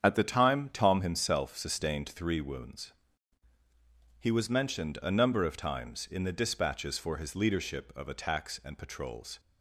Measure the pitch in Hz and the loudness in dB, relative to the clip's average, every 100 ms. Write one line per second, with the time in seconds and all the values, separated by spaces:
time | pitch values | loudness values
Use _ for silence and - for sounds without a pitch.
0 | 101 101 104 127 127 139 139 - 101 95 | 6 4 2 6 6 4 -2 4 6 6
1 | 90 82 - 76 67 - 82 - 78 73 | 2 -2 2 2 0 -6 -6 -2 -2 -2
2 | 71 - 85 82 69 65 62 - - _ | -6 -4 -2 0 -2 -8 -10 -14 -16 _
3 | _ _ _ _ _ _ _ _ _ - | _ _ _ _ _ _ _ _ _ -20
4 | - - 117 113 110 127 135 - 78 71 | -20 -4 0 2 2 0 0 -4 -4 -4
5 | 85 101 127 117 82 - 80 65 60 58 | 0 4 4 4 0 0 -4 -4 -8 -12
6 | - 90 92 90 113 - 80 - 71 - | -8 -4 -4 -2 -2 0 -2 -2 -6 -4
7 | 82 76 76 92 107 95 - 69 - - | -4 -4 -6 0 2 2 -2 -8 -10 -12
8 | 69 67 - 76 - - 73 76 - - | -10 -6 -4 -4 -4 -12 -10 -12 -12 -8
9 | 67 58 - - _ _ | -8 -8 -12 -16 _ _